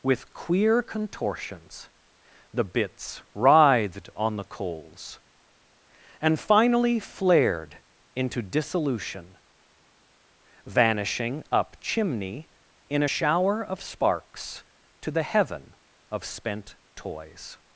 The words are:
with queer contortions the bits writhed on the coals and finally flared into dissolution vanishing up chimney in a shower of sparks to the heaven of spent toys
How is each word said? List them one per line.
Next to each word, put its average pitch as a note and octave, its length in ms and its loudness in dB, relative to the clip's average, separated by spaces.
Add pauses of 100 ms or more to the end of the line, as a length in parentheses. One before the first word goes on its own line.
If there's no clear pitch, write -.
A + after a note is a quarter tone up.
with C3 300 0
queer G#3+ 480 2
contortions G2+ 1080 -8 (600)
the A#2 120 0
bits - 580 -4 (140)
writhed A#2+ 800 6
on A2 200 0
the G2+ 80 -4
coals D#2+ 760 -10 (1000)
and D#3+ 200 2
finally A#3+ 600 4
flared B2 840 2 (360)
into B2+ 260 -2
dissolution A2 960 -4 (1300)
vanishing A2+ 840 0
up - 300 0
chimney B2+ 720 -4 (400)
in C#3+ 120 0
a C#3+ 60 0
shower F3+ 580 0
of - 220 -8
sparks - 800 -2 (380)
to D#3 100 -6
the D#3 120 -2
heaven C3 520 -2 (340)
of G#2 140 -6
spent - 540 -8 (180)
toys D#2 640 -14 (180)